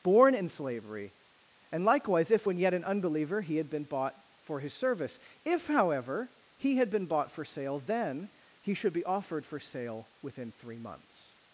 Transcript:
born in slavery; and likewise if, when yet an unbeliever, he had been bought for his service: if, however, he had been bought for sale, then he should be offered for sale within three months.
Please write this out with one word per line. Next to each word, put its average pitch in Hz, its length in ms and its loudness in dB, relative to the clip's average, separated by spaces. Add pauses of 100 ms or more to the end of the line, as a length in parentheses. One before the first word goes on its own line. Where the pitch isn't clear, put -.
born 247 320 8
in 185 140 -2
slavery; 107 640 -8 (580)
and 170 140 -2
likewise 208 460 4
if, 214 160 4
when 185 120 2
yet 185 160 4
an 175 120 -2
unbeliever, 180 560 0
he 156 160 -2
had 156 120 -2
been 147 160 -6
bought 135 380 -4 (160)
for 151 200 -8
his 139 140 -6
service: 208 460 -2 (260)
if, 330 220 0
however, 180 640 0 (260)
he 269 200 0
had 247 120 2
been 196 180 0
bought 147 240 0
for 156 140 -8
sale, 139 340 -4
then 180 500 -4 (320)
he 202 120 -2
should 180 200 0
be 170 120 -2
offered 180 400 -4
for 147 140 -10
sale 117 500 -10 (140)
within 123 280 -10
three 117 280 -16
months. - 580 -16 (160)